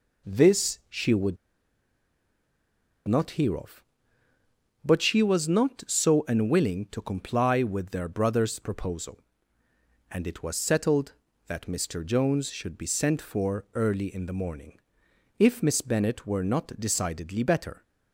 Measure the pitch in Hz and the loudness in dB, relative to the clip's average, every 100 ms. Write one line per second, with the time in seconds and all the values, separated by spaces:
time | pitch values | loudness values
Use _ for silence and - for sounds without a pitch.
0 | _ _ - 98 170 202 - - _ - | _ _ -8 6 6 6 -2 -6 _ -4
1 | - 107 98 90 _ _ _ _ _ _ | 0 2 2 -4 _ _ _ _ _ _
2 | _ _ _ _ _ _ _ _ _ _ | _ _ _ _ _ _ _ _ _ _
3 | 101 123 165 - 135 73 - - _ _ | 0 0 0 -2 0 -2 -8 -20 _ _
4 | _ _ _ _ _ _ _ _ 143 156 | _ _ _ _ _ _ _ _ 2 4
5 | - 220 214 185 156 185 262 - - - | 4 4 4 2 2 2 2 -2 -6 0
6 | 160 151 - 113 110 170 123 90 104 - | 4 4 4 2 4 2 2 -2 -8 -10
7 | - 92 - 120 127 127 120 98 87 92 | -6 -8 -2 0 2 2 0 -4 -4 -6
8 | 87 90 113 117 110 - - 95 95 85 | -6 0 0 2 0 -4 -8 -6 -6 -6
9 | - - _ _ _ _ _ _ _ _ | -10 -16 _ _ _ _ _ _ _ _
10 | _ 92 87 - 82 - - 156 165 147 | _ -6 -6 -6 -8 -6 0 2 4 0
11 | 139 _ _ _ _ 85 - 90 - 87 | 0 _ _ _ _ -10 -6 -6 -6 -6
12 | 82 123 135 143 135 - - 76 80 - | -2 0 2 0 -4 -10 -12 -10 -6 -2
13 | 147 156 - 104 98 101 - 117 110 98 | 0 -2 -4 -2 -2 -4 -6 -2 0 0
14 | 98 95 90 95 90 76 78 _ _ _ | -4 -6 -6 -4 -4 -6 -14 _ _ _
15 | _ _ _ _ 220 240 151 - 123 110 | _ _ _ _ 2 4 0 0 -2 0
16 | 104 117 104 98 92 139 - - 107 - | 0 -2 -4 -2 0 -2 -4 -8 -4 -2
17 | 90 82 82 101 123 165 - - _ _ | -4 -6 -6 -4 0 0 -2 -14 _ _
18 | _ | _